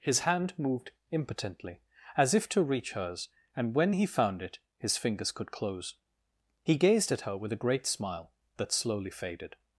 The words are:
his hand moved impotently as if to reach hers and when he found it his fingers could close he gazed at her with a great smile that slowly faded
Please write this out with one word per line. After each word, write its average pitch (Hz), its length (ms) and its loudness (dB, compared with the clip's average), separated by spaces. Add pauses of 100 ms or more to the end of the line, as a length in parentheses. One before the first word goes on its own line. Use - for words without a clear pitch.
his 131 180 2
hand 180 380 2
moved 135 340 -2 (200)
impotently 101 680 -6 (380)
as 135 160 6
if 208 160 2
to 196 140 4
reach 135 300 0
hers 87 360 -6 (260)
and 117 200 0
when 180 180 4
he 190 120 2
found 98 360 0
it - 160 -10 (200)
his - 200 -2
fingers 107 340 -2
could - 200 -8
close 95 440 -6 (680)
he 160 140 4
gazed 196 340 4
at 123 100 0
her 98 140 -4
with 104 160 -4
a 107 60 -2
great 127 280 0
smile 87 460 -4 (260)
that 107 140 -4
slowly 101 400 -2
faded 87 460 -10 (200)